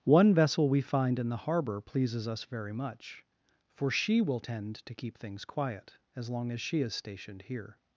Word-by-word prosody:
One 175 +10 +9
vessel 155 -3 +5
we 140 +1 +4
find 130 -2 +1
in 120 -1 -1
the 120 -1 -5
harbour 150 -11 0
pleases 115 +2 -2
us 110 -1 -4
very 110 -4 -7
much, 130 +1 -8 0.5
for 140 -1 -1
she 220 - +4
will 140 - +1
tend 110 -2 -7
to 120 - -11
keep 115 0 -9
things 100 -3 -10
quiet 130 -9 -5 0.2
as 120 -1 -7
long 120 0 -3
as 120 - -5
she 160 -4 0
is 115 -7 -2
stationed 100 -1 -9
here. 110 -2 -9
120 Hz, 195 wpm, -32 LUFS, 110-140 Hz, 0.5 s, One